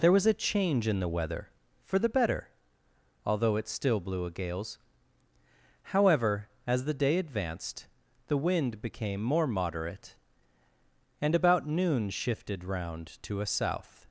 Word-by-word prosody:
There 170 Hz, +1 st, +8 dB
was 195 Hz, +1 st, +6 dB
a 220 Hz, -, +7 dB
change 170 Hz, -, +1 dB
in 105 Hz, -3 st, +2 dB
the 90 Hz, -, -1 dB
weather 85 Hz, -1 st, -3 dB, 0.4 s
for 195 Hz, -, +2 dB
the 235 Hz, -, +2 dB
better, 245 Hz, 0 st, +1 dB, 0.7 s
although 105 Hz, 0 st, +2 dB
it 110 Hz, 0 st, -3 dB
still 115 Hz, 0 st, +1 dB
blew 90 Hz, -1 st, -4 dB
a 90 Hz, -, -6 dB
gales; 95 Hz, +4 st, -5 dB, 1.1 s
however, 120 Hz, -, +4 dB, 0.2 s
as 125 Hz, +1 st, +1 dB
the 155 Hz, -, 0 dB
day 140 Hz, +5 st, +3 dB
advanced 105 Hz, -, -5 dB, 0.4 s
the 150 Hz, -, +2 dB
wind 140 Hz, -, +1 dB
became 105 Hz, -3 st, -4 dB
more 150 Hz, +9 st, +2 dB
moderate, 85 Hz, -, -4 dB, 1.1 s
and 150 Hz, +3 st, +3 dB
about 175 Hz, -3 st, +5 dB
noon 150 Hz, -, +1 dB
shifted 100 Hz, -3 st, -3 dB
round 85 Hz, -3 st, -6 dB
to 100 Hz, -1 st, -4 dB
a -, -, -2 dB
south. 100 Hz, -, -2 dB
110 Hz, 145 wpm, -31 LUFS, 95-160 Hz, 1.1 s, There